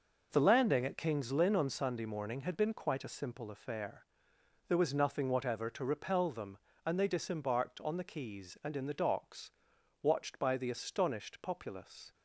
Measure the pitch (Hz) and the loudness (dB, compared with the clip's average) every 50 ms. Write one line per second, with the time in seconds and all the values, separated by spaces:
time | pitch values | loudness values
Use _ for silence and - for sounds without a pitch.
0 | _ _ _ _ _ _ - 147 139 185 226 262 262 208 143 123 123 139 - - | _ _ _ _ _ _ 2 6 8 8 8 8 6 4 4 2 2 0 -4 -2
1 | - 165 151 143 127 117 135 143 170 196 214 185 143 139 - - 147 127 123 113 | 0 0 0 0 0 0 2 4 4 4 4 2 2 0 0 -2 -2 -2 0 -2
2 | 113 110 107 104 104 104 120 135 127 175 160 - 214 220 220 - - 156 135 135 | -4 -4 -2 -4 -4 -4 -4 -4 -4 -4 0 0 0 0 0 -4 -2 -2 -2 0
3 | - 113 - - 147 127 117 - 120 104 104 - - - 117 110 104 98 - - | -2 -8 -6 -6 -6 -6 -6 -8 -10 -10 -10 -10 -8 -6 -4 -4 -4 -6 -8 -14
4 | _ _ _ _ _ _ _ _ _ _ _ _ _ _ 175 170 175 127 135 143 | _ _ _ _ _ _ _ _ _ _ _ _ _ _ 2 2 2 2 4 2
5 | 143 143 - - 135 131 127 127 127 127 113 98 113 117 - - 139 127 151 - | 2 2 2 -2 0 2 2 2 2 0 -2 -2 -4 -6 -4 -4 -2 -2 -2 -2
6 | - - 190 180 180 165 120 110 104 98 98 - _ _ _ _ _ 160 175 180 | -2 0 2 2 2 0 -2 -6 -8 -8 -10 -16 _ _ _ _ _ -2 0 2
7 | 202 190 175 170 - - 180 160 139 139 123 120 131 - _ - - 156 160 180 | 2 2 0 -2 -2 -4 -6 -4 0 2 2 2 2 0 _ -6 -6 -4 -4 -4
8 | 180 - - 156 131 110 101 98 95 90 - - - 147 147 143 131 143 147 - | -6 -6 -6 -8 -6 -6 -8 -10 -12 -14 -16 -10 -8 -6 -4 -4 -4 -4 -2 0
9 | 175 135 101 - - _ - - - - _ _ _ _ _ _ _ _ _ _ | 2 2 2 0 -2 _ -16 -16 -16 -16 _ _ _ _ _ _ _ _ _ _
10 | - 143 151 - - - - _ 143 131 131 127 127 123 120 - - - _ - | 2 2 2 2 0 -10 -4 _ 2 2 2 2 0 -2 -4 -4 -8 -6 _ 2
11 | 185 156 120 104 - - - - - - 175 - - 123 98 92 - - - - | 2 2 2 -2 -6 -10 -14 -10 -6 -6 -6 -6 -6 -8 -8 -8 -12 -14 -20 -20
12 | - - _ _ | -20 -20 _ _